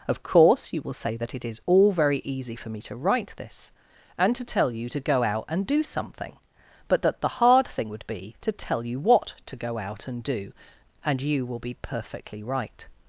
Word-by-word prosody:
Of - - -2
course - - +6
you - - -2
will - - -7
say 115 -1 +2
that 115 +2 -6
it 125 - -8
is 110 -1 -7
all 190 +3 +7
very 145 -6 +2
easy 130 -4 -4
for 115 - -11
me 110 -1 -8
to - - -9
write - - 0
this, - - -9 0.5
and 190 +7 +3
to 250 - -3
tell 235 - +2
you 115 +1 -6
to 145 - -3
go 135 -2 +1
out 110 -1 -1
and 175 +6 -2
do 295 +6 +2
something, 310 - -4 0.5
but - - +2
that - - +1
the - - -2
hard 250 +2 +7
thing 110 - -5
would 105 +1 -11
be 105 0 -9
to 220 - 0
tell 120 - -3
you 120 +2 -5
what 240 - +4
to - - -9
go 120 -1 -5
out 105 +1 -7
and 120 -2 -7
do 110 -8 -4 0.5
and 140 -3 0
you 145 -2 0
will 120 -1 -7
be 120 +1 -8
perfectly 105 0 -9
right. 130 +3 -5
125 Hz, 220 wpm, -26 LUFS, 115-155 Hz, 0.5 s, all